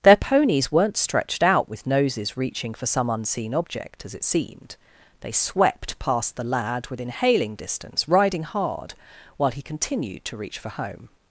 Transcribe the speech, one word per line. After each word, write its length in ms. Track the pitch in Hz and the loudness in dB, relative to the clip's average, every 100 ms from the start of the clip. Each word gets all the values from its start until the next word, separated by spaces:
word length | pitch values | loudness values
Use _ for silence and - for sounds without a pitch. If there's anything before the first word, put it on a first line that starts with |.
Their 120 | 196 | 10
ponies 560 | 202 - 277 294 143 131 | 8 8 4 4 2 4
weren't 260 | 156 208 - | 2 2 0
stretched 460 | - 120 - - | 0 -2 -2 2
out 260 | 175 175 - | 4 4 2
with 160 | 107 | -6
noses 500 | 127 135 143 117 104 | 0 2 2 -2 -6
reaching 380 | - 131 - 117 | -4 -4 -4 -8
for 140 | 110 127 | -6 -4
some 220 | 135 120 | -2 0
unseen 440 | 113 110 - 110 | -2 -4 -4 -2
object, 500 | 139 170 113 - - | -4 -4 -8 -12 -14
as 120 | - | -14
it 80 | - | -10
seemed. 520 | - 175 - - - - _ _ _ _ | -2 -2 -2 -12 -20 -20 _ _ _ _
They 100 | - | -8
swept 680 | - - 185 190 - - - | -4 -4 4 2 2 -12 -6
past 360 | - 120 - | -2 -2 -2
the 80 | - | -6
lad 440 | 120 127 110 123 - | -4 -4 -2 -6 -8
within 220 | 123 123 | -10 -10
hailing 460 | - 254 226 107 | 0 2 2 0
distance, 540 | 107 85 - 107 - - | -6 -8 -10 -6 -8 2
riding 340 | 180 202 180 | 2 2 -2
hard, 520 | 160 208 170 90 - - - - - - | -6 -4 -4 -4 -10 -18 -20 -20 -20 -2
while 140 | 139 | -2
he 100 | 139 | -2
continued 640 | - 151 - 262 113 - | -8 -8 -4 -4 -4 -8
to 120 | - 107 | -12 -10
reach 200 | 104 - | -10 -10
for 120 | 110 | -10
home. 400 | - 110 - 113 _ _ | -8 -8 -10 -18 _ _